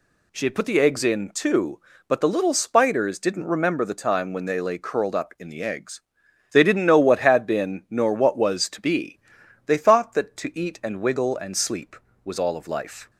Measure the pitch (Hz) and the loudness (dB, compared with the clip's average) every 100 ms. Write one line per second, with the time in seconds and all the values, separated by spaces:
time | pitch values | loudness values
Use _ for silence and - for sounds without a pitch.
0 | _ _ _ - 135 165 214 175 147 139 | _ _ _ -6 -4 -2 0 2 2 2
1 | 123 107 98 - 294 151 82 - _ - | 0 0 -4 -4 0 0 0 -8 _ -20
2 | _ 131 156 269 370 285 - 226 262 156 | _ 0 0 0 0 -2 0 2 2 0
3 | 101 95 180 190 165 165 175 156 107 101 | -2 -2 -6 -6 -4 -2 -2 -2 -4 -4
4 | 120 95 92 92 92 92 90 90 - 120 | -2 -2 -2 -6 -4 -4 -4 -6 -4 -2
5 | 101 92 82 - 85 76 107 76 - - | 0 -2 -6 -12 -14 -8 -8 -8 -12 -20
6 | _ _ _ _ _ 143 165 196 180 156 | _ _ _ _ _ 4 4 4 4 6
7 | 135 120 139 127 107 110 95 95 _ 117 | 6 4 4 4 2 -2 -2 -6 _ -2
8 | 113 107 127 117 107 92 - - 147 156 | -2 2 2 2 0 0 -6 -4 -2 -2
9 | 62 _ _ - _ _ - 151 208 233 | -6 _ _ -20 _ _ -2 2 6 4
10 | 233 151 143 - 156 160 170 - 110 98 | 2 -6 -6 -10 -12 -8 -8 -8 -8 -2
11 | 117 135 127 127 98 95 - 101 - - | -2 0 -2 -4 -6 -6 -4 -6 -10 -20
12 | _ _ 95 90 87 80 82 76 64 - | _ _ -10 -2 -2 -4 -6 -8 -8 -16
13 | - | -20